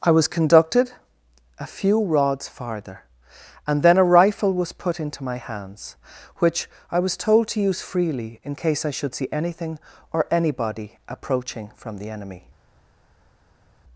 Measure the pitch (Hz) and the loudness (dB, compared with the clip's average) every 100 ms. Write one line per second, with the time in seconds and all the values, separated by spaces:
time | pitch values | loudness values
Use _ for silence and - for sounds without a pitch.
0 | 175 160 156 - 160 165 165 240 247 - | 4 4 2 0 6 6 6 0 0 -6
1 | _ _ _ _ _ - 147 - 196 214 | _ _ _ _ _ -16 -16 -4 0 0
2 | 196 156 139 139 - - 120 107 101 95 | 2 2 2 0 -8 -10 -8 -8 -10 -18
3 | _ _ _ - - - - 147 170 180 | _ _ _ -20 -20 -12 -2 4 6 6
4 | 180 175 196 - 196 180 175 - 180 170 | 8 8 6 2 -2 -2 -4 -4 -6 -4
5 | 147 - 131 123 - 107 95 98 - - | -6 -6 -8 -8 -8 -10 -10 -14 -18 -20
6 | - - - - 170 - - - _ 180 | -20 -20 -20 0 0 0 -10 -18 _ -2
7 | 185 - - 220 220 214 196 180 - 180 | -2 -4 2 2 2 -2 -2 -2 -4 -2
8 | 175 131 113 117 143 143 165 147 151 - | 0 -2 -6 -10 -10 -4 -2 0 -4 -4
9 | 139 - 135 151 170 165 160 160 - - | -6 -4 -4 -2 -4 -6 -8 -8 -14 -20
10 | _ 165 - 170 165 127 113 104 107 _ | _ -4 0 2 0 -2 -6 -6 -12 _
11 | - - - 131 - 120 104 - 113 104 | -16 -14 -4 -4 -4 -12 -12 -14 -12 -10
12 | 104 107 98 92 _ _ _ _ _ _ | -10 -10 -10 -14 _ _ _ _ _ _
13 | _ _ _ _ _ _ _ _ _ | _ _ _ _ _ _ _ _ _